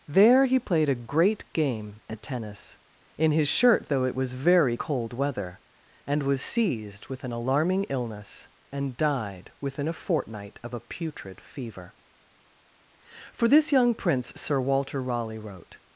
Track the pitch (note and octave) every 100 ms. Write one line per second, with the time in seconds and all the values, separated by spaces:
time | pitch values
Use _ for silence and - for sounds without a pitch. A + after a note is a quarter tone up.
0 | - D3+ G#3+ C4 C4+ B3+ - E3 D3 B2
1 | A#2 D3+ F#3 G#3+ - - D3 A2 G#2 G#2
2 | - A2 - B2+ G#2+ G#2 - - _ _
3 | _ - D#3+ D#3 D3 - B3 F#3 - C#3
4 | B2+ B2+ C3 B2+ D3 F3+ C3+ A#2+ - C3+
5 | A2+ A#2 C#3+ B2 F2+ F#2+ _ _ _ _
6 | - D3 C#3 C3+ - - G#3+ A#2 G#2 G2
7 | - C3 B2+ A#2+ A#2+ C#3 E3+ F#3+ - C3+
8 | A#2+ G#2 G#2 - - _ _ C#3 C#3 B2
9 | D#3 C3+ G#2 F#2+ - _ C#3 C#3+ D3 E3
10 | - D#3+ - A2 G2+ - A#2+ A#2 _ -
11 | E3 - F#2+ F#2 - - A#2 G2+ F2 _
12 | _ _ _ _ _ _ _ _ _ _
13 | - - - - A#3 D4 D4 C4+ A#3+ A3+
14 | F#3 C3 - - - C#3+ C3 C3+ C#3 C#3
15 | B2+ A#2+ A2+ A2 G#2+ F#2+ - - _